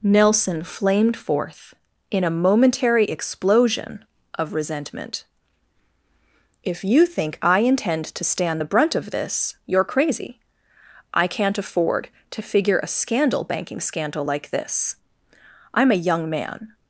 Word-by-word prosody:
Nelson 210 -4 +4
flamed 205 +5 +1
forth, - - -5 0.4
in 195 -3 0
a 170 - +2
momentary 235 - +4
explosion 215 +5 0 0.3
of 160 -1 -4
resentment. 150 -2 -6 1.4
"If 175 0 -5
you 255 - +6
think 250 - -4
I 180 +2 +5
intend 210 -10 +1
to - - -9
stand 165 -2 0
the 155 - -2
brunt 225 - +2
of - - -4
this, - - -2
you're 190 0 +3
crazy. 265 -1 -2 0.7
I 175 - +3
can't 200 +3 -1
afford 175 -3 -1 0.2
to 215 - -8
figure 200 -2 +2
a - - -5
scandal 255 +3 0
banking - - -6
scandal 150 -3 -4
like 145 0 -4
this. 295 +1 -2 0.8
I'm 260 - +5
a 215 - +4
young 165 -2 -1
man. 220 +8 -7
195 Hz, 130 wpm, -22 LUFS, 165-230 Hz, 1.4 s, you